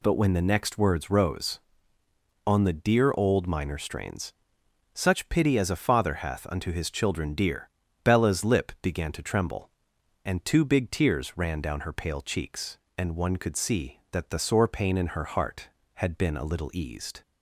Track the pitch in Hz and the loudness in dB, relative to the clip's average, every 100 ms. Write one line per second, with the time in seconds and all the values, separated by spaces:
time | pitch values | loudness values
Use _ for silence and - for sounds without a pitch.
0 | 107 - 101 90 90 104 - - 101 85 | 2 2 4 4 2 2 -2 0 2 2
1 | - 101 87 - - - _ _ _ _ | 2 2 2 -2 -8 -10 _ _ _ _
2 | _ _ _ _ - 101 98 78 104 113 | _ _ _ _ 2 4 4 2 2 4
3 | 139 - 98 98 90 80 71 71 - 60 | 4 2 2 2 0 -4 -4 -8 -8 -10
4 | 50 50 - _ _ _ _ _ _ - | -10 -12 -14 _ _ _ _ _ _ 0
5 | 180 190 - 170 151 123 90 92 - 120 | 2 2 0 2 4 4 2 0 2 2
6 | 87 73 73 62 - 92 - 85 78 - | 2 -4 -6 -8 -6 -6 -4 -4 -6 -2
7 | 107 82 76 76 95 69 - _ _ _ | -2 0 -4 0 0 0 -12 _ _ _
8 | - 117 113 90 104 120 - - 92 82 | 4 6 6 2 2 2 0 -6 -4 -4
9 | 78 - 73 104 85 52 - _ _ _ | -6 -6 -2 -2 -2 -6 -14 _ _ _
10 | _ _ - 90 - 160 139 139 123 - | _ _ -4 -4 2 2 4 2 0 0
11 | 147 76 64 - 85 78 76 73 80 - | 2 2 -4 -4 -2 -2 -4 -4 -6 -6
12 | 82 71 - - 71 - - - _ - | -6 -6 -4 -6 -6 -10 -12 -14 _ -6
13 | 90 82 90 92 - 76 - 104 67 - | -4 -2 -2 -2 -4 -4 -2 -2 -4 -14
14 | _ 92 - 80 - 110 113 - 98 92 | _ -6 -4 -6 2 4 4 2 0 0
15 | 85 82 78 - 71 - - _ _ - | -2 -4 -4 -4 -4 -6 -20 _ _ -4
16 | 92 80 90 73 76 80 73 90 67 53 | -4 0 -2 -2 -4 -4 -4 -6 -8 -10
17 | - - _ _ | -14 -14 _ _